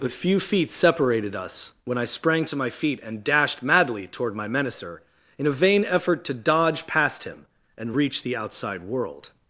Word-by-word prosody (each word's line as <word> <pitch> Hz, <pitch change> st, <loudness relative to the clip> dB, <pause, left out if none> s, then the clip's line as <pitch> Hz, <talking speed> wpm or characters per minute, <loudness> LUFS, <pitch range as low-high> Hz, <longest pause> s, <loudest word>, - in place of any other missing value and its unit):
But 130 Hz, -2 st, -3 dB
few 190 Hz, +8 st, 0 dB
feet 180 Hz, -4 st, 0 dB
separated 125 Hz, -, +3 dB
us 95 Hz, -1 st, -6 dB
when 125 Hz, 0 st, -4 dB
I 120 Hz, -, -2 dB
sprang 160 Hz, +7 st, +2 dB
to 150 Hz, -, -1 dB
my 130 Hz, -4 st, -2 dB
feet 145 Hz, 0 st, -3 dB
and 110 Hz, -1 st, -10 dB
dashed 145 Hz, +5 st, +3 dB
madly 125 Hz, -, +3 dB
toward 120 Hz, +1 st, -5 dB
my 105 Hz, 0 st, -7 dB
menacer 125 Hz, -8 st, -4 dB, 0.4 s
in 140 Hz, -, -5 dB
a 150 Hz, -, +3 dB
vain 190 Hz, +8 st, +4 dB
effort 180 Hz, -4 st, 0 dB
to 140 Hz, -, -1 dB
dodge 160 Hz, +5 st, +1 dB
past -, -, +2 dB
him -, -, -15 dB, 0.3 s
and 115 Hz, +3 st, -6 dB
reach 140 Hz, -2 st, +2 dB
the 125 Hz, 0 st, -4 dB
outside 100 Hz, -4 st, -3 dB
world. 125 Hz, +6 st, -7 dB
135 Hz, 190 wpm, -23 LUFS, 115-160 Hz, 0.4 s, vain